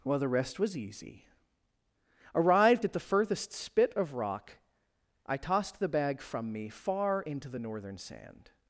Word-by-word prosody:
"Well, 140 +1 +1
the 140 - 0
rest 130 +3 -1
was 205 -5 0
easy. 105 -3 -12 1.1
Arrived 205 +8 +7
at 200 - 0
the 175 - -3
furthest 200 +4 0
spit 460 +2 +2
of 175 -9 -2
rock, 105 -4 -6 0.7
I 135 - -1
tossed 195 +7 -1
the 190 - +1
bag 140 -4 -1
from 115 -4 -6
me 110 0 -8
far 195 - -1
into 145 -5 -8
the 130 -1 -8
northern 110 -4 -9
sand. - - -16
145 Hz, 160 wpm, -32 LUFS, 120-195 Hz, 1.1 s, Arrived